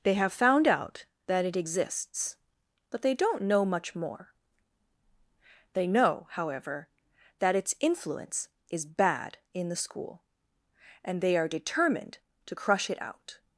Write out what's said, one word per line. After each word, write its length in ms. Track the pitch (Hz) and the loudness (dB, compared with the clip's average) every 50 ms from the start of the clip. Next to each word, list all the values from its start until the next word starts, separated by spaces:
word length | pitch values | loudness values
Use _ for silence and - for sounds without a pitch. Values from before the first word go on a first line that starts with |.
| _ | _
They 120 | 196 190 | 2 2
have 180 | 202 196 190 - | 2 0 0 0
found 340 | - 247 254 269 294 311 | 4 4 6 6 6 6
out 380 | 302 180 143 135 - _ - - _ _ _ _ | 4 4 2 -2 -10 _ -16 -18 _ _ _ _
that 180 | - 185 185 180 | 0 0 2 2
it 100 | 185 175 | 0 -2
exists, 800 | 185 170 160 160 185 - - - - - _ - - - - - _ _ _ _ _ _ _ _ _ _ _ | -2 -4 -2 -2 -2 -2 -2 -4 -8 -8 _ -8 -6 -6 -6 -8 _ _ _ _ _ _ _ _ _ _ _
but 120 | - 240 | -8 -2
they 120 | - 262 262 | 0 0 0
don't 300 | - 370 453 415 - 196 | 2 0 0 0 0 0
know 220 | 196 208 202 196 | 2 4 4 4
much 300 | 190 185 170 - - - | 2 0 -2 -4 -6 -8
more. 380 | 175 165 151 - - 185 - _ _ _ _ _ _ _ _ _ _ _ _ _ _ _ _ _ _ _ _ _ _ _ - - - _ _ _ | -6 -6 -6 -8 -12 -16 -20 _ _ _ _ _ _ _ _ _ _ _ _ _ _ _ _ _ _ _ _ _ _ _ -20 -20 -20 _ _ _
They 140 | 190 180 | -2 0
know, 400 | 180 190 240 254 175 147 - 165 - | 2 4 6 6 4 4 0 -8 -10
however, 580 | - 180 170 156 135 131 - 147 143 143 151 _ _ _ _ _ _ _ _ _ _ _ | -6 -6 -4 -4 -6 -6 -6 -8 -8 -8 -10 _ _ _ _ _ _ _ _ _ _ _
that 160 | 190 185 190 | 2 2 2
its 200 | 196 190 - - _ | 2 0 0 -2 _
influence 720 | - 320 349 339 - 160 143 - - - - - - _ _ _ _ _ | 2 0 0 0 -4 -8 -8 -8 -8 -6 -6 -6 -6 _ _ _ _ _
is 160 | - 165 151 | -6 -6 -6
bad 520 | 151 160 - 196 180 151 123 - - - _ _ _ _ | -6 0 2 2 2 2 0 -8 -12 -14 _ _ _ _
in 160 | 185 175 175 | -6 -6 -4
the 60 | 175 | -4
school, 480 | - - - - - - - - - _ _ _ _ _ _ _ _ _ _ _ _ - - - - - | -6 -6 -6 -8 -10 -10 -10 -12 -16 _ _ _ _ _ _ _ _ _ _ _ _ -20 -20 -20 -12 -8
and 180 | 190 185 180 | -6 -4 0
they 160 | 180 185 180 | 2 2 4
are 100 | 170 160 | 2 2
determined 680 | 160 160 160 - - - 311 339 330 240 - - - - - _ _ _ _ _ | 0 -2 -4 -4 -4 0 2 2 2 2 0 -4 -10 -18 -20 _ _ _ _ _
to 100 | - | -14
crush 360 | 185 - - - 202 190 - - | -14 -6 2 2 2 2 2 -6
it 120 | 196 - | -6 -8
out. 380 | - - - _ _ - - - _ _ _ | -8 -12 -12 _ _ -20 -20 -20 _ _ _